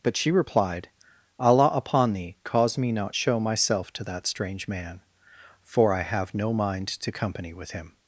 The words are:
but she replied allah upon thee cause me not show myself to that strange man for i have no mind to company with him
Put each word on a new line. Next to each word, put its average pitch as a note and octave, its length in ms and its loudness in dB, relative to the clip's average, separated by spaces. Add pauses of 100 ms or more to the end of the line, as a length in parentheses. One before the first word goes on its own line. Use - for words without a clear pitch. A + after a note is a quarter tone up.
but A#2+ 140 0
she - 140 0
replied G2 580 0 (500)
allah B2+ 340 6
upon B2+ 400 2
thee F2 300 -8
cause A#2 340 2
me B2+ 140 0
not G#2 240 -4
show A#2+ 240 0
myself A2 540 0
to - 120 -10
that F2+ 220 -8
strange F#2+ 400 -6
man F2+ 340 -8 (600)
for A2 320 2
i F#2 80 0
have F#2+ 320 -4
no G#2+ 200 -2
mind G2 340 -2
to - 240 -6
company F2+ 420 -6
with F2 180 -12
him E2 240 -12 (120)